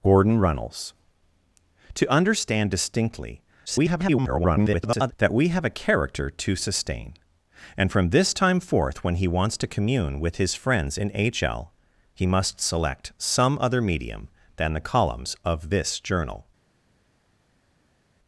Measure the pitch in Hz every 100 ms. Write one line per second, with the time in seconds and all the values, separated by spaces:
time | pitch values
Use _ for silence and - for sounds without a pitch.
0 | 98 98 101 113 92 69 58 - - _
1 | _ _ _ _ _ _ _ _ _ -
2 | - 139 185 220 - 107 104 92 - 120
3 | 113 - 58 57 _ _ - - 160 170
4 | 185 135 131 73 87 78 107 92 110 117
5 | 123 - 104 113 170 180 170 - - 202
6 | 67 - 69 - - 92 - - - 60
7 | 58 - _ _ _ - - - 98 107
8 | 90 139 190 - 185 180 - 127 69 -
9 | 90 87 92 87 104 - - - 101 131
10 | 76 69 82 - 92 - 131 120 71 -
11 | 104 104 107 - 69 57 - _ _ _
12 | _ - 90 92 92 - - 85 78 65
13 | - _ - - 127 147 127 123 110 -
14 | 58 52 - _ _ - 78 80 - 127
15 | 87 60 - - 87 80 78 95 76 -
16 | - 92 71 50 _ _ _ _ _ _
17 | _ _ _ _ _ _ _ _ _ _
18 | _ _